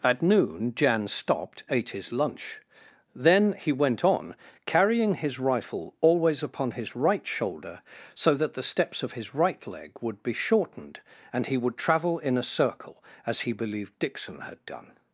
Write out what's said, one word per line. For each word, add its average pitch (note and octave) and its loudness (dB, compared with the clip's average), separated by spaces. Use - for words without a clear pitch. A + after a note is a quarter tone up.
At B2+ 2
noon A#2+ 2
Jan A2+ 2
stopped - -4
ate B2 -2
his G2 -8
lunch. - -4
Then F#3 4
he - -2
went C3+ 2
on, A#2 0
carrying G#3+ 2
his C#3 -4
rifle A#2+ -2
always E3 4
upon C3 -4
his G#2+ -8
right E3 0
shoulder, F2 -6
so D#3 4
that C#3+ 0
the C3 -6
steps - -2
of B2 -6
his A#2 -10
right D#3+ 0
leg D#2 -12
would A2+ -6
be A#2+ -2
shortened, B2 -2
and B2 -2
he C3+ 0
would A#2+ 0
travel E3 0
in C3 0
a B2 2
circle, - -2
as A2+ -2
he A#2+ -4
believed G#2 -6
Dixon F#2+ -6
had - -14
done. - -14